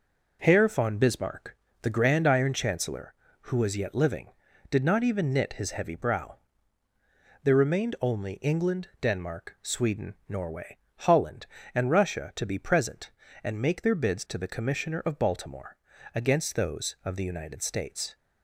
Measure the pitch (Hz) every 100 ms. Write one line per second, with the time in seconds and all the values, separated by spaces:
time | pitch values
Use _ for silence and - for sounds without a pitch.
0 | _ _ _ _ - 185 214 - 113 104
1 | 123 - 95 - - _ _ _ 120 113
2 | 123 156 160 131 131 131 113 87 - 65
3 | - _ _ _ - 123 107 101 95 -
4 | 147 80 - _ _ _ - 139 139 214
5 | 240 208 151 135 110 - 101 - 82 82
6 | 120 98 - - _ _ _ _ _ _
7 | _ _ _ _ 139 135 139 180 233 -
8 | 123 110 98 - 147 160 175 185 180 _
9 | 123 92 87 85 - - - - 120 104
10 | 92 - - 101 85 82 - - _ _
11 | - 165 80 - - - - 127 123 170
12 | 196 - 71 - 101 98 - 170 - -
13 | - _ - - - 107 131 175 226 202
14 | 117 92 - 90 92 - 117 143 - 160
15 | 165 147 98 87 - 67 - - _ -
16 | - 117 123 147 - - 87 78 - -
17 | 95 92 92 87 78 - - - 76 -
18 | - - _ _